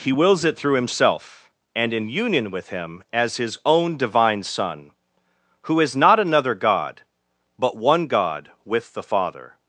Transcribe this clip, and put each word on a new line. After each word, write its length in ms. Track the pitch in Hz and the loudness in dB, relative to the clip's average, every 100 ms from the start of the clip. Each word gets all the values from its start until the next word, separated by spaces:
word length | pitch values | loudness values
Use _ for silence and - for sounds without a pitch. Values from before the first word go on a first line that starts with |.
He 80 | 131 | -2
wills 360 | 135 180 185 156 | 2 4 4 2
it 100 | - | -2
through 200 | 147 131 | 0 0
Himself, 720 | 123 - 123 80 - - _ _ _ 113 | 0 2 2 2 -10 -20 _ _ _ -4
and 160 | 117 | -2
in 160 | 113 107 | -2 -4
union 440 | 147 240 165 104 | -4 0 0 -2
with 180 | 92 - | -8 -8
Him 340 | 92 82 85 _ | -10 -10 -12 _
as 240 | 117 120 - | -2 -2 -2
His 220 | 117 - 143 | -6 -4 2
own 320 | 160 170 151 | 2 2 -2
Divine 460 | 123 117 113 104 | 0 4 2 2
Son, 480 | 92 - 95 73 73 _ _ _ _ _ _ _ | -6 -4 -4 -6 -16 _ _ _ _ _ _ _
who 180 | - 160 | -4 0
is 120 | 151 | 0
not 260 | 131 170 220 | 4 4 4
another 340 | 185 151 131 | 2 0 0
God, 480 | 101 113 92 71 - _ _ _ _ _ _ | 0 0 0 -2 -12 _ _ _ _ _ _
but 180 | 127 110 | -4 0
one 320 | 117 165 156 | 2 2 2
God 420 | 110 87 76 73 _ | 0 -2 -6 -14 _
with 300 | - 113 - | -4 -4 -4
the 100 | - | -14
Father. 520 | - 101 87 69 64 _ | -4 -2 -2 -8 -20 _